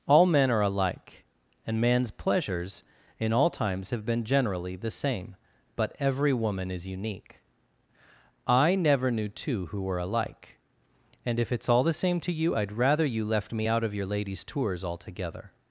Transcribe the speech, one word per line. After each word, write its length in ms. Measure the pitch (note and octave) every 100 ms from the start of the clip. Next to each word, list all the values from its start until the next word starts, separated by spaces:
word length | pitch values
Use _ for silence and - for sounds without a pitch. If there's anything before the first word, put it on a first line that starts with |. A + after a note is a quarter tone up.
| -
All 180 | D3+
men 240 | F#3 D3+ C3+
are 120 | A2+
alike, 640 | G2+ G2 F#2 - - - _ _ _ _
and 140 | - A2+
man's 320 | A#2+ B2 A#2+
pleasures 720 | - F#3+ G3 C3 F2 F2+ - _ _ _ _
in 120 | A2
all 180 | A#2 E3
times 420 | - G#2+ F#2+ F#2
have 140 | A#2
been 180 | G#2+ A#2
generally 520 | A2 C#3 A#2 F#2 F2+
the 160 | F#2 A2+
same, 440 | - C#3+ G#2+ F#2 G2 _ _ _
but 200 | - G#2+ -
every 340 | C#3 C3+ C#3+
woman 380 | B2+ A2 F#2+ F#2
is 160 | F2+ F#2+
unique. 520 | F#2+ A2 G2 _ - _ _ _ _ _ _ - - _ _ -
I 280 | B2 D#3
never 360 | F#3+ D#3+ C#3 B2+
knew 180 | A2+ G#2
two 380 | - - A2 F2
who 140 | G2+
were 160 | F#2+ F2+
alike, 580 | F2+ A2+ - - - - _ _ _ _ _ _
and 140 | B2 A#2
if 120 | A#2
it's 180 | A#2+ -
all 140 | A#2+
the 100 | D3
same 280 | D#3 F#3 F3
to 120 | -
you 220 | D#3+ D#3+
I'd 180 | A#2 G2+
rather 320 | G#2 B2+ D3+
you 200 | D3+ A2+
left 280 | G#2+ G#2+ -
me 160 | A2+ A2
out 160 | A2+
of 120 | A2
your 100 | G#2
ladies' 400 | G2 G#2 G2+ F#2+
tours 380 | - C#3+ A#2 F2
altogether. 680 | F2+ F2 - F#2 F2 F#2 G2 _ _